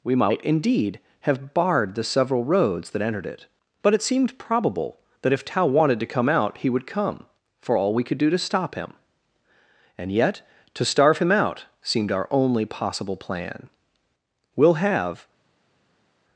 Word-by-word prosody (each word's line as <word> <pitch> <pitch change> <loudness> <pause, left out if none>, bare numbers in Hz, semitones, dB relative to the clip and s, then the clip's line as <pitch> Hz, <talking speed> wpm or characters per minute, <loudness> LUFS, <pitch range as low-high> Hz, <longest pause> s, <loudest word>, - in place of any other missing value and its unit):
We 125 - 0
might, - - +2
indeed, 155 - 0 0.2
have 140 -1 -2
barred 170 - +1
the 115 - -3
several 130 +1 +1
roads 150 - +1
that 105 - -4
entered 105 -3 -3
it, - - -11 0.4
but 205 - +4
it 215 - +3
seemed 255 0 0
probable 235 -2 -2 0.2
that 130 - +2
if 135 - -2
Tao 185 -1 0
wanted 135 -4 +4
to 115 - -3
come 120 +1 0
out 105 -1 +1
he 135 - 0
would 125 +1 -2
come, 205 -1 -4 0.4
for - - +1
all 100 +1 +1
we 120 +2 +1
could - - -4
do 150 - +3
to 180 - +2
stop 185 -1 -2
him. - - -8 1.0
And 90 +2 -7
yet 110 +4 +1 0.3
to - - -2
starve - - +5
him - - +2
out - - +1 0.2
seemed 105 -3 -1
our 95 -1 -1
only 130 -5 +2
possible - - -5
plan. - - -9 0.9
"We'll 170 - +6
have 160 - -1
130 Hz, 170 wpm, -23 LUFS, 110-180 Hz, 1.0 s, We'll